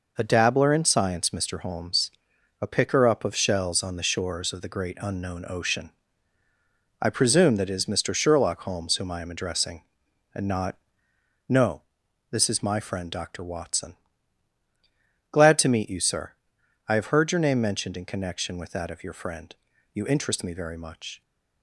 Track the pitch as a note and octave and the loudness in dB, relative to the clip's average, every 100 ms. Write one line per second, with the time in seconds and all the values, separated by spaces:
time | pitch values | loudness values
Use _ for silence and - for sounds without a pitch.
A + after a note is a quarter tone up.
0 | _ - G#2+ A#2 A#2 C3 C#3+ D3+ D#3 - | _ -8 2 6 6 4 4 4 2 2
1 | F#2+ F2 - F2 - F2 F2+ E2+ F2 - | 0 -2 -6 -6 -8 -6 -8 -8 -4 -4
2 | - _ _ _ _ _ G#2 - B2 C#3 | -4 _ _ _ _ _ -2 0 2 6
3 | B2 G#2 G#2 - - G2+ F#2 F2 F#2+ F2 | 6 4 -2 -2 0 2 0 -2 -4 -4
4 | - - F2+ E2+ F2+ F#2 F2+ G2+ F2+ - | -2 -2 -4 -4 -6 -8 -8 -6 -6 -6
5 | G#2 F#2+ F2+ F2 - F#2 E2+ - D#2+ _ | -6 -6 -6 -8 -8 -6 -4 -4 -6 _
6 | _ _ _ _ _ _ _ _ _ _ | _ _ _ _ _ _ _ _ _ _
7 | A2+ - B2+ D#3 F3 G#2+ F#2+ F#2+ - G2+ | -2 4 4 8 6 4 0 -2 -2 -2
8 | - F#2+ D3+ D3+ G2+ E2+ - F2+ F2 - | -2 0 4 6 4 0 -6 -8 -4 -4
9 | F#2 F2 E2+ E2 F#2 E2 F2 E2+ _ _ | -2 -6 -8 -8 -6 -4 -4 -6 _ _
10 | _ _ _ - G2 F#2+ F#2 - _ _ | _ _ _ -6 -2 -2 -2 -8 _ _
11 | _ _ _ _ - B2+ A2+ C#2 _ _ | _ _ _ _ 0 4 4 0 _ _
12 | _ _ _ A2+ - A2 G2+ G#2+ - F#2 | _ _ _ -2 0 0 -2 -4 -4 -8
13 | E2+ E2+ E2 - F2 E2+ D#2+ - - - | -6 -8 -10 -10 -10 -10 -6 -8 -8 -18
14 | _ _ _ _ _ _ _ _ _ _ | _ _ _ _ _ _ _ _ _ _
15 | _ _ _ D3 D3+ D3+ C3+ A#2 - F2+ | _ _ _ 8 8 8 4 2 0 -2
16 | - D#2+ D2+ _ _ _ _ _ - A2 | -2 -2 -8 _ _ _ _ _ 0 0
17 | - D3+ D#3 F3+ D3+ B2+ A2 G2 G2 F#2 | 2 2 2 2 2 2 0 -2 -6 -8
18 | F#2 G2 F#2 - - F2+ E2+ F#2+ E2+ E2 | -6 -6 -6 -6 -8 -8 -8 -6 -6 -8
19 | F2+ - F#2 E2 D#2+ - _ _ _ G#2 | -12 -10 -10 -10 -14 -20 _ _ _ -8
20 | G#2 C#3+ - - F2+ F2 E2 E2 D#2+ E2 | -2 0 0 -4 -6 -6 -8 -8 -12 -14
21 | - - _ _ _ _ | -16 -18 _ _ _ _